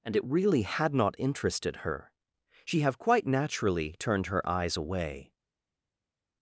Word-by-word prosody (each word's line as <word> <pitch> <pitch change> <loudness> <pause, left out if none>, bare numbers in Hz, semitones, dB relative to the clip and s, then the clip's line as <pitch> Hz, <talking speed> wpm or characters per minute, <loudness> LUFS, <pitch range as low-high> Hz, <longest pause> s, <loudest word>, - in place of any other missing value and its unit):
And - - -5
it - - +3
really 160 - +3
had 155 - 0
not 130 -3 +3
interested 135 +2 -2
her. - - -6 0.5
She 165 - +1
have 135 -3 +2
quite 235 -1 +4
naturally 95 - 0
turned 100 -5 0
her 95 0 -1
eyes 85 -2 0
away. 75 -5 -5
115 Hz, 140 wpm, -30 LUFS, -, 0.5 s, quite